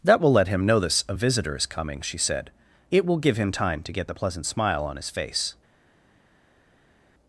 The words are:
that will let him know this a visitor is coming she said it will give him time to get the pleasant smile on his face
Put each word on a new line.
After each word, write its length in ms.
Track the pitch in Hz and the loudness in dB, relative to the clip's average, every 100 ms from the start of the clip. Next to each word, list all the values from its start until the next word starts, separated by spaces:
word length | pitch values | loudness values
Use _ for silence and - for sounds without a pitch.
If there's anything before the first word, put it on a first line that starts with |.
that 160 | 185 220 | 4 4
will 120 | 156 | 6
let 160 | 120 92 | 6 4
him 180 | 95 | 2
know 140 | 98 113 | 4 4
this 240 | 87 - - | 2 -2 -2
a 60 | |
visitor 440 | 95 123 120 78 69 | -2 0 0 -2 -6
is 100 | - | -6
coming 360 | - 78 69 | -6 -6 -8
she 160 | - 82 | -10 -4
said 320 | - 71 - _ _ _ _ | -2 -4 -6 _ _ _ _
it 160 | 180 175 | 0 2
will 120 | 170 | 2
give 200 | 143 110 | 2 2
him 140 | 101 | 0
time 320 | - 98 78 | 0 -2 -2
to 80 | 80 | -6
get 160 | 90 85 | -8 -6
the 60 | |
pleasant 340 | 82 98 85 78 | -4 -4 -4 -8
smile 380 | - 104 78 | -2 0 0
on 120 | 73 71 | -4 -8
his 140 | - | -8
face 460 | - 76 - - - _ _ _ _ _ _ _ _ _ _ _ _ _ _ _ _ | -6 -6 -4 -6 -10 _ _ _ _ _ _ _ _ _ _ _ _ _ _ _ _